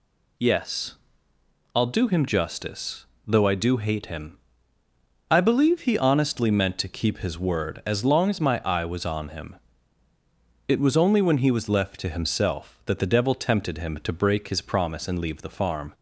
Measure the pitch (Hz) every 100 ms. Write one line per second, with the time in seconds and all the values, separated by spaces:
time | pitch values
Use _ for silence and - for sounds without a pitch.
0 | _ _ _ _ 120 90 - - - -
1 | _ _ _ _ _ _ _ 120 123 214
2 | 240 175 139 98 82 - - - - -
3 | - _ - 107 101 98 113 123 107 107
4 | - 82 76 - _ _ _ _ _ _
5 | _ _ _ 165 185 240 302 349 - -
6 | 131 143 147 - 117 104 95 - - -
7 | 110 104 92 82 92 82 78 - - 104
8 | 123 151 190 202 151 120 - 87 85 87
9 | 85 78 76 78 80 - _ _ _ _
10 | _ _ _ _ _ _ - 127 139 147
11 | 180 208 185 147 131 120 104 101 95 -
12 | 90 80 82 - 101 73 - _ - 95
13 | 92 117 127 131 - 107 90 78 82 76
14 | - 82 101 104 - 95 - 98 85 80
15 | - 90 85 78 - - 95 78 73 -